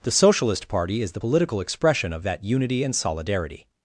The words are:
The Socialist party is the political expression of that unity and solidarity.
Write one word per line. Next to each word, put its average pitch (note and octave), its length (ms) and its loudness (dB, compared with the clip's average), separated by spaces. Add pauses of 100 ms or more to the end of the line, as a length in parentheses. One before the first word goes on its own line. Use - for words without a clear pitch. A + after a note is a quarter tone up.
The - 60 -2
Socialist B2+ 580 4
party G2 360 -2
is F#2 80 -4
the - 80 -10
political A#2 440 0
expression F#2+ 540 0
of D#2+ 120 -8
that F#2 200 -4
unity B2+ 400 0
and C3 100 -2
solidarity. E2 720 -4 (200)